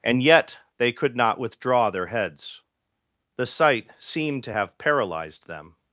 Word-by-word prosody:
And 125 Hz, +2 st, +2 dB
yet 160 Hz, +2 st, +6 dB, 0.2 s
they 120 Hz, 0 st, +2 dB
could 120 Hz, 0 st, -3 dB
not 120 Hz, 0 st, +2 dB
withdraw 125 Hz, 0 st, 0 dB
their 90 Hz, -, -5 dB
heads. 75 Hz, -3 st, -6 dB, 0.8 s
The -, -, -2 dB
sight -, -, +2 dB
seemed 150 Hz, -5 st, -4 dB
to 110 Hz, -, -9 dB
have 100 Hz, -3 st, -4 dB
paralyzed 80 Hz, -, -2 dB
them. 80 Hz, 0 st, -15 dB
115 Hz, 150 wpm, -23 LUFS, 85-130 Hz, 0.8 s, yet